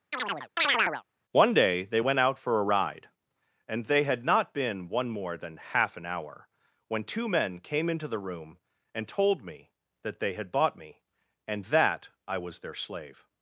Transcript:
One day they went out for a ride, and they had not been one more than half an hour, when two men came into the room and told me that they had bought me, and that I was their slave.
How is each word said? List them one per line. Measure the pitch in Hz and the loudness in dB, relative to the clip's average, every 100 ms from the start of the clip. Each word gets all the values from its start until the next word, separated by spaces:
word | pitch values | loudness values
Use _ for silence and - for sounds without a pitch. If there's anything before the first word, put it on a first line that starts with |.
| _ - - - 123 - 285 247 190 139 - _ _ | _ -6 -4 -4 -4 0 4 4 4 0 -8 _ _
One | 139 220 | 4 6
day | 185 104 90 | 6 4 2
they | 98 113 | 0 2
went | 120 135 | 2 4
out | 131 131 | 2 2
for | 127 110 | 0 2
a | |
ride, | 101 101 82 73 - _ _ _ _ _ - | 4 2 2 -4 -20 _ _ _ _ _ -8
and | 113 110 | -8 2
they | 147 | 2
had | 143 123 | 2 0
not | 131 208 - | 2 0 0
been | 143 123 98 87 | -4 -4 -4 -4
one | 113 123 | -4 -2
more | 107 90 85 | -4 -6 -6
than | 85 80 | -10 -12
half | - 123 107 - | -2 0 0 -2
an | 85 | -6
hour, | 87 76 67 - _ _ _ _ | -6 -8 -14 -20 _ _ _ _
when | 110 | -6
two | 107 220 233 | -4 -6 -2
men | 175 104 87 | 0 0 -6
came | - 151 170 | -4 -2 -2
into | 165 151 | -4 -4
the | 110 | -6
room | 95 85 80 87 _ _ _ | -6 -10 -12 -18 _ _ _
and | 113 110 | -8 -6
told | - 196 180 | 0 2 0
me | 92 73 71 _ _ _ | -6 -16 -20 _ _ _
that | 110 - | -10 -4
they | 104 | -4
had | 95 98 | -2 -4
bought | 131 151 - | 0 0 -2
me, | 78 - _ _ _ _ - | -18 -20 _ _ _ _ -8
and | 104 | -8
that | 95 151 120 82 - _ - | 2 4 4 0 -8 _ -6
I | 95 | -6
was | 87 85 | -6 -10
their | 82 | -12
slave. | 78 - 92 73 65 _ _ | -10 -10 -10 -12 -18 _ _